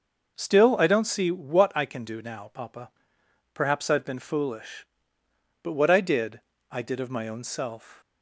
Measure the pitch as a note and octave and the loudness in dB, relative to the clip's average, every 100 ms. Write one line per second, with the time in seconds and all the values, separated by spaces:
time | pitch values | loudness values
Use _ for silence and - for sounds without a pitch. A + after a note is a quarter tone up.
0 | _ _ _ - - G3+ A#3 A#3 E3 G#3 | _ _ _ -16 4 6 8 6 4 2
1 | A3 - F3 F3+ C3+ E3+ G3 D3+ C#3+ C3 | 0 -2 -2 -2 0 2 4 0 -4 -8
2 | A2+ A2+ A2 A2 G#2 - A#2 - B2 _ | -10 -10 -10 -14 -14 -14 -14 -14 -18 _
3 | _ _ _ _ _ - C#3 C#3+ - D3 | _ _ _ _ _ -4 0 0 0 -2
4 | C3+ B2+ - D3+ C#3 A2 - - _ _ | -2 -10 -4 -4 -4 -6 -14 -20 _ _
5 | _ _ _ _ _ _ - D3 D3 F#3 | _ _ _ _ _ _ -8 0 4 4
6 | F3+ C3+ A2 - _ _ _ C3 A#2+ B2+ | 4 0 -2 -10 _ _ _ -10 -6 -6
7 | B2+ B2 A2 A2 B2 - B2+ A2+ - - | -6 -6 -8 -10 -10 -8 -8 -10 -18 -20
8 | _ _ | _ _